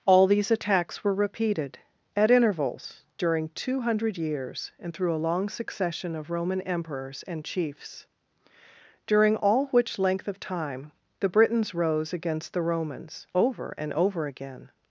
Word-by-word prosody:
All 190 0 +9
these 205 +2 +3
attacks 205 -6 +1
were 200 -1 +3
repeated, 200 - -1 0.4
at 215 +3 +5
intervals, 205 - +2 0.2
during 165 -2 +1
two 255 +11 -3
hundred 225 -3 0
years, 150 -6 -4
and 170 -2 -8
through 175 -1 0
a 160 0 -2
long 175 +4 0
succession 180 -6 -4
of 155 +1 -8
Roman 175 +2 -1
Emperors 150 -8 -5
and 160 -4 -6
chiefs; 155 -6 -6 1.0
during 215 0 +5
all 220 +8 +3
which 245 -5 +2
length 190 +1 +1
of 200 -1 -5
time, 150 -7 -6 0.3
the 195 - +1
Britons 220 0 +4
rose 155 -1 0
against 165 -2 -4
the 175 - 0
Romans, 165 -4 -4
over 240 +7 +1
and 150 -1 -4
over 175 0 +1
again. 135 -2 -10
180 Hz, 150 wpm, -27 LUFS, 155-205 Hz, 1.0 s, All